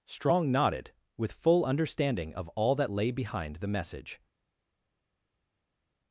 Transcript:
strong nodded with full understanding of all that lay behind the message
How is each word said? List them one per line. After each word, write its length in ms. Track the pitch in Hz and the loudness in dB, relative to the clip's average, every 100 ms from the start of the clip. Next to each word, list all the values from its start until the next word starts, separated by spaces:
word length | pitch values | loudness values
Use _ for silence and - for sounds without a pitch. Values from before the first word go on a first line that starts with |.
| - | -16
strong 440 | - 147 180 151 | -2 2 2 4
nodded 420 | 127 127 69 - _ _ | 2 2 0 -10 _ _
with 160 | - 110 | -6 -6
full 320 | - 165 175 | 0 4 6
understanding 720 | 151 143 160 - 143 104 80 | 4 0 -2 0 0 0 -4
of 160 | - 85 | -8 -8
all 240 | - 113 | 0 2
that 160 | 139 135 | 2 0
lay 240 | 101 113 | 0 0
behind 460 | 127 110 101 76 78 | -2 -4 -4 -6 -6
the 100 | 101 | -4
message 540 | 101 85 71 - - _ _ _ _ _ _ _ _ _ _ _ _ _ _ _ _ _ _ _ | -2 -4 -10 -14 -18 _ _ _ _ _ _ _ _ _ _ _ _ _ _ _ _ _ _ _